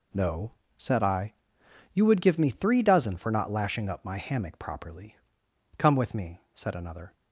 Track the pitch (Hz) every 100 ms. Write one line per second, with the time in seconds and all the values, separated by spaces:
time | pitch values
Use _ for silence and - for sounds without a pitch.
0 | _ 101 90 80 107 _ _ _ - 123
1 | 98 95 104 _ _ _ _ - _ -
2 | 214 202 185 160 147 - 202 247 208 185
3 | 110 87 113 110 95 107 101 - 101 90
4 | 98 95 - 135 90 - - 80 85 87
5 | 107 _ _ _ _ _ _ - 156 135
6 | 120 113 87 85 _ - 107 92 87 82
7 | 82 _ _